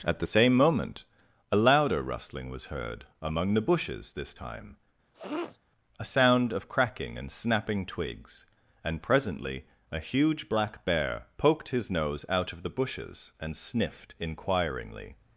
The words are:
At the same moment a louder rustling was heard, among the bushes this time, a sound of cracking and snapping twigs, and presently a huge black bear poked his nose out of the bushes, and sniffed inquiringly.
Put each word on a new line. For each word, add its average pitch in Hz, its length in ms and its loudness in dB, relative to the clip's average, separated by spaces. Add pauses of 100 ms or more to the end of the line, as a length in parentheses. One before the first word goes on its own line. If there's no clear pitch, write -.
At 85 140 0
the 82 100 -2
same 120 300 6
moment 135 480 2 (480)
a 101 60 4
louder 120 480 4
rustling 64 480 -6
was 64 160 -10
heard, 58 380 -8 (180)
among 82 320 0
the 110 80 4
bushes 110 500 -2
this - 220 -6
time, 98 440 -12 (1200)
a - 60 -8
sound 123 480 4
of - 160 -4
cracking 71 480 -2
and 65 160 -8
snapping 107 540 0
twigs, 58 600 -8 (380)
and 82 180 -2
presently 76 600 0 (280)
a 82 80 -2
huge 151 500 0
black 107 340 0
bear 69 400 0 (140)
poked 156 320 2
his 123 200 -2
nose 76 380 0
out 90 240 2
of 85 120 -14
the 85 120 -6
bushes, - 640 -6
and 80 160 -6
sniffed - 640 -2
inquiringly. 65 960 -2 (220)